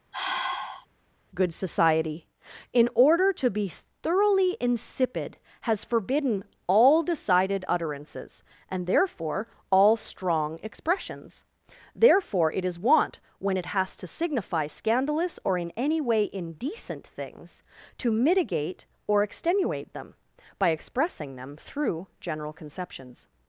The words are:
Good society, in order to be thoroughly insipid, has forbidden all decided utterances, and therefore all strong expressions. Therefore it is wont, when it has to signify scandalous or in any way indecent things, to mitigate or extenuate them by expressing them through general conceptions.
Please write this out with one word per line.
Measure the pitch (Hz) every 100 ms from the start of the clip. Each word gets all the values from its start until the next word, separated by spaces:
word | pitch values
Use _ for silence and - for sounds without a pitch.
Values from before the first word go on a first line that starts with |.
| _ - - 1077 - 1077 - - _ _ _ _ _
Good | - 180
society, | - 185 - 165 160 156 156 _ _ - - -
in | 247 240
order | 226 277 330 381
to | 381 254
be | 196 196 - _ _
thoroughly | 311 359 415 392 370 -
insipid, | 247 240 - - 254 170 143 - _ _
has | - 214
forbidden | - 233 185 277 269 202 - _ -
all | 202 254 320
decided | 302 339 - 185 190 196 -
utterances, | 175 165 143 147 131 - - _ - _
and | 185 175
therefore | 226 381 - 160 147 226 _ _
all | 190 202 220
strong | - - 185 160 151 156
expressions. | - - - 392 - 143 180 - _ _ _ - - -
Therefore | 226 381 - 190 160
it | - 180
is | 170
wont, | 208 294 147 - _ _
when | 196 185
it | 175
has | 202 185 -
to | 180
signify | - 320 285 - 165 151
scandalous | - 214 240 277 302 349 -
or | - 180
in | 170 -
any | 285 320
way | 254 220 208
indecent | 196 170 156 269 453 - 151 -
things, | - 139 - 175 - _ - - -
to | 240
mitigate | 220 269 370 254 165 147 - - _ -
or | 208
extenuate | 208 - 330 392 262 143 -
them | 143 92 - _ _ - _
by | 185
expressing | 160 - 240 320 - 143 127
them | 131 147
through | - 277 285 165 190 _
general | - 156 151
conceptions. | - 151 - 180 - 127 123 - _